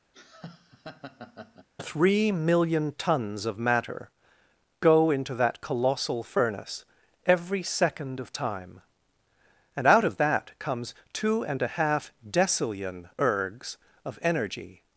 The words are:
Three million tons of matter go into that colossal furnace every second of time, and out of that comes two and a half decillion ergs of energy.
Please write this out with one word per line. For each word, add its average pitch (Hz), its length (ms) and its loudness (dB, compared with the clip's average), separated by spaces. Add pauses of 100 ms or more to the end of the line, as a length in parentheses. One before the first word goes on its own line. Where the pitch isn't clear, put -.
(1800)
Three 202 500 2
million 165 680 2
tons 107 480 0
of 101 120 -4
matter 120 520 0 (720)
go 160 300 6
into 135 240 0
that 120 280 0
colossal 127 600 0
furnace 110 640 -2 (400)
every 180 380 0
second 135 580 -4
of - 140 -10
time, 98 480 -6 (960)
and 127 100 0
out 208 180 8
of 113 140 -2
that 147 400 0
comes 120 340 -6 (220)
two 220 300 0
and 135 180 -4
a 120 60 -2
half 151 420 -2 (180)
decillion 98 760 -2 (140)
ergs 104 580 -2 (280)
of 135 200 -10
energy. 104 580 -4 (160)